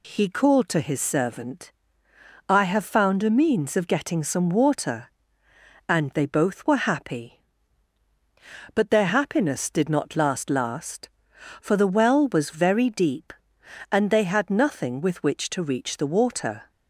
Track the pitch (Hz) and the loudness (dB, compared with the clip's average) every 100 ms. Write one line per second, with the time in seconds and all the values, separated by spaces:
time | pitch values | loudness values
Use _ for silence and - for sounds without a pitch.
0 | - - 196 - 285 277 214 175 - 135 | -10 -2 -2 2 4 4 2 -2 -2 -4
1 | - 151 120 123 120 160 - _ _ _ | -2 -2 -2 -4 -12 -12 -18 _ _ _
2 | _ _ - - - 196 190 208 - 226 | _ _ -20 -20 2 2 2 -2 0 2
3 | 196 190 214 226 330 226 139 190 175 160 | 2 2 2 2 2 2 0 -4 -2 -4
4 | - 165 147 180 180 190 277 277 - 113 | -2 -6 -4 -2 0 2 2 2 -4 -8
5 | - _ _ _ _ _ - _ - 170 | -12 _ _ _ _ _ -20 _ 0 0
6 | 143 - 147 156 180 - - 277 - 160 | 0 -2 0 2 0 0 0 0 0 -4
7 | - 123 117 _ _ _ _ _ _ _ | -6 -10 -10 _ _ _ _ _ _ _
8 | _ _ _ _ - - - - 214 220 | _ _ _ _ -20 -20 -6 -4 2 2
9 | 185 233 285 320 170 131 - - 143 151 | 4 0 0 0 0 -2 -4 -2 0 -2
10 | - 170 147 127 - 135 120 131 - - | -2 -2 0 -2 -2 -2 -2 -6 -12 -16
11 | - _ _ _ - - - 202 202 202 | -20 _ _ _ -20 -20 -2 2 2 4
12 | 226 277 285 165 143 156 175 208 247 208 | 4 4 2 0 -2 0 2 2 0 0
13 | 165 123 _ - _ _ - - - 196 | -2 -2 _ -20 _ _ -20 -20 -2 0
14 | 202 220 185 208 - 202 285 - 135 127 | 2 2 2 -2 0 0 0 -2 -6 -4
15 | 180 175 147 131 - - 156 127 - - | -4 -2 -2 -2 -6 -6 -4 -4 -6 -6
16 | 143 180 240 - 123 107 - _ | -2 0 0 -2 -6 -8 -16 _